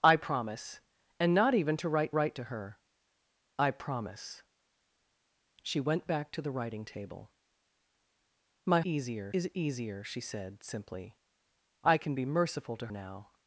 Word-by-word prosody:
"I 160 0 +12
promise." 115 -8 -3 0.4
"And 170 0 +6
not 215 +8 +7
even 155 -9 +4
to 170 +2 -2
write 155 -1 +2
write 150 0 +2
to 125 - -6
her." 110 -4 -9 0.8
"I - - +5
promise." - - -7 1.2
She 145 - 0
went 155 +5 +1
back 150 -3 -1
to 160 - -5
the 150 -2 -3
writing 115 -4 -5
table. 100 -3 -12 1.3
"My 170 -2 +6
easier 125 - -3
is 185 0 0
easier," 125 - -3
she 125 - -6
said, 100 -4 -8
simply. 95 -4 -9 0.6
"I 165 -1 +8
can 145 -2 -3
be 130 -1 -1
merciful 150 -5 0
to 120 - -7
now." 100 0 -11
135 Hz, 145 wpm, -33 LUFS, 110-160 Hz, 1.3 s, I